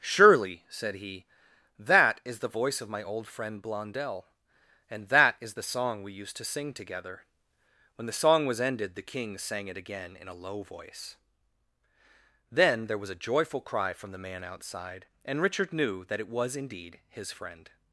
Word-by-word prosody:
"Surely," 95 - +8
said 105 - -6
he, 95 -2 -12 0.5
"that - - +7
is 120 -3 -9
the - - -3
voice 135 +5 -2
of 110 - -12
my 105 0 -6
old 110 +2 -8
friend 110 -2 -9
Blondel, 105 -1 -7 0.6
and 105 -2 -12
that 150 +1 +9
is 115 -3 -11
the - - -10
song 125 -5 -3
we 100 0 -13
used 100 - -11
to - - -9
sing 145 -1 -5
together." - - -11 0.7
When 115 - -11
the 110 - -7
song 155 +2 +5
was 125 -2 -2
ended, 125 -8 -2
the - - -10
king 115 -7 -8
sang 100 0 -6
it 95 - -10
again 95 -1 -11
in 95 0 -16
a 90 0 -15
low 100 +2 -9
voice. 85 - -14 1.3
Then 110 -1 +4
there 105 - -2
was 100 -1 -10
a 90 -3 -9
joyful - - 0
cry - - -3
from 105 -2 -14
the 95 0 -13
man 95 -1 -10
outside, 90 0 -11 0.2
and 140 +3 -3
Richard 195 -2 0
knew 100 - -2
that 105 +3 -4
it 110 - -11
was 120 +3 -3
indeed 100 -12 -11
his - - -10
friend. - - -14
105 Hz, 185 wpm, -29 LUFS, 95-125 Hz, 1.3 s, that